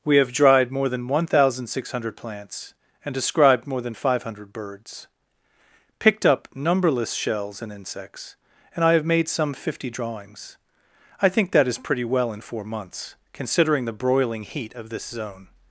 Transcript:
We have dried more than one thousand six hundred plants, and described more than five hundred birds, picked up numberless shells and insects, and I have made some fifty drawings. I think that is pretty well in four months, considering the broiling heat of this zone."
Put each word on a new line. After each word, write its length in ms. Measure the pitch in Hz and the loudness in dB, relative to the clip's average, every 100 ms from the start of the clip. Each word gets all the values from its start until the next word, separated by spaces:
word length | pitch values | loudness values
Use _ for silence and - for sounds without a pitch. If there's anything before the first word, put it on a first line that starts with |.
We 140 | 151 143 | 6 4
have 160 | 127 | 4
dried 380 | 123 143 135 123 | 6 6 6 4
more 180 | 131 135 | 0 -2
than 180 | 123 123 | -2 -2
one 200 | 143 170 | -2 2
thousand 400 | 151 135 123 120 | 4 4 2 -8
six 240 | 139 - | -8 -6
hundred 260 | 123 113 - | -6 -6 -8
plants, 560 | 117 104 104 - - _ _ _ | -12 -12 -12 -16 -16 _ _ _
and 80 | 147 | -10
described 540 | 131 - - 139 127 139 | -6 -4 4 6 6 0
more 140 | 131 | -6
than 120 | 120 | -6
five 320 | 110 135 123 | -4 -2 -2
hundred 300 | 113 104 101 | -4 -10 -12
birds, 540 | 110 101 101 110 - - _ _ _ _ _ _ _ _ _ | -10 -10 -12 -16 -20 -20 _ _ _ _ _ _ _ _ _
picked 260 | 220 220 170 | 2 4 2
up 220 | 135 - 135 | 2 -2 -6
numberless 560 | 151 185 175 127 113 | 0 2 2 0 -2
shells 500 | - 131 107 101 101 | -4 -4 -2 -4 -10
and 80 | 107 | -12
insects, 680 | 104 98 98 95 - - _ _ _ _ | -12 -12 -12 -14 -16 -20 _ _ _ _
and 120 | - 165 | 0 2
I 80 | |
have 100 | 165 | 2
made 240 | 156 165 165 | 2 0 0
some 240 | - 151 | -2 -4
fifty 380 | 135 - - 127 | -2 -8 -6 -8
drawings. 680 | 117 117 110 101 104 - - _ _ _ _ _ - | -6 -6 -8 -14 -18 -20 -20 _ _ _ _ _ 0
I 60 | 190 | 2
think 240 | 202 196 | 2 4
that 160 | 165 127 | 4 4
is 100 | 113 | 0
pretty 280 | - 127 120 | -2 -2 0
well 260 | 127 120 | 0 0
in 80 | 104 | -6
four 260 | - 113 | -8 -10
months, 520 | 104 110 92 - - - _ | -6 -8 -8 -14 -16 -18 _
considering 540 | - 127 - 156 147 117 | -12 -2 2 2 2 -2
the 60 | |
broiling 500 | 110 127 131 123 113 | -2 2 2 2 -4
heat 320 | 104 156 110 | -8 -8 -8
of 160 | 123 110 | -10 -10
this 160 | 110 - | -10 -8
zone." 420 | 117 107 95 95 _ _ | -8 -10 -12 -20 _ _